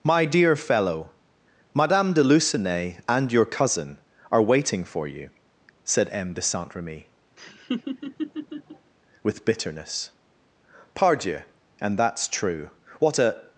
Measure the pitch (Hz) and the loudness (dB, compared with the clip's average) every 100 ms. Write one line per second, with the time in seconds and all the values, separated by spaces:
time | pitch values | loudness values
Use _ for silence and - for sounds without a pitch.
0 | 151 165 160 175 170 147 - 117 95 80 | 2 2 2 4 4 2 2 2 2 -4
1 | 80 _ _ _ _ _ _ 143 151 196 | -10 _ _ _ _ _ _ -2 2 2
2 | 190 160 131 156 156 139 95 87 87 87 | 4 4 6 6 4 -2 -2 -2 -4 -6
3 | - 123 131 117 107 - 135 87 71 73 | -2 0 4 4 4 2 0 0 -6 -14
4 | _ _ - 117 110 131 143 98 85 85 | _ _ 0 2 6 4 2 -4 -4 -6
5 | 73 69 71 _ _ _ _ _ - - | -6 -10 -14 _ _ _ _ _ -2 0
6 | 101 101 92 87 - 95 85 92 85 80 | 0 -2 -6 -6 -6 -6 -8 -12 -12 -14
7 | - _ _ _ - - - 240 - 269 | -18 _ _ _ -20 -20 -8 -8 -8 -12
8 | 277 - 302 311 - 302 _ - _ _ | -14 -12 -12 -10 -14 -18 _ -20 _ _
9 | _ _ 104 - - - 90 78 78 - | _ _ -6 -2 -4 -4 -6 -12 -12 -12
10 | - _ _ _ _ _ _ - - - | -12 _ _ _ _ _ _ -20 -20 0
11 | 185 143 98 73 - _ _ _ 104 101 | 2 2 -2 -6 -12 _ _ _ -4 0
12 | 117 - - - 98 80 76 _ _ - | -2 -2 -8 -4 -4 -4 -10 _ _ 0
13 | 156 143 120 - - | 0 2 0 0 -16